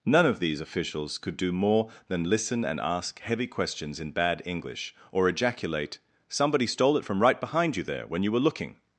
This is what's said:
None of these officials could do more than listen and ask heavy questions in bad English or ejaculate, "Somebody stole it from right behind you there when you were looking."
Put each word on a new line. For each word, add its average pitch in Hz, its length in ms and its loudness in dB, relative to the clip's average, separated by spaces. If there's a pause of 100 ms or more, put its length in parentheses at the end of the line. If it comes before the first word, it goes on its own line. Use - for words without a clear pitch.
None 160 200 6
of 113 140 2
these 78 200 0
officials 78 580 -4
could 85 200 -8
do 92 140 0
more 104 380 2 (180)
than 85 220 -2
listen 113 360 0
and 73 140 -4
ask 87 400 -4
heavy 117 280 -4
questions 78 520 -6
in 78 120 -8
bad 85 340 0
English 80 500 -6 (160)
or 92 180 4
ejaculate, 82 720 -2 (280)
"Somebody 143 380 2
stole 135 320 2
it 113 80 -4
from 98 180 0
right 123 180 6
behind 156 360 -2
you 87 80 -2
there 64 240 -6
when 87 160 0
you 104 80 2
were 117 80 2
looking." 101 380 -2 (200)